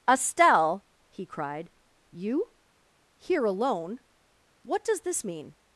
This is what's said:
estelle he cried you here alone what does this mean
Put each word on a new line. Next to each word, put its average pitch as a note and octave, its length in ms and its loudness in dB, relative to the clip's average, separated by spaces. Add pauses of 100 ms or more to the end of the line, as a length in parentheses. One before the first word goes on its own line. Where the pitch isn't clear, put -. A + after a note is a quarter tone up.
estelle A3+ 720 4 (260)
he F#3+ 180 -14
cried D3+ 420 -8 (420)
you A3+ 420 -6 (640)
here D4+ 300 0
alone G3+ 540 -2 (600)
what D#4+ 240 -6
does G#4 160 -2
this - 240 -6
mean D#3 300 -10 (200)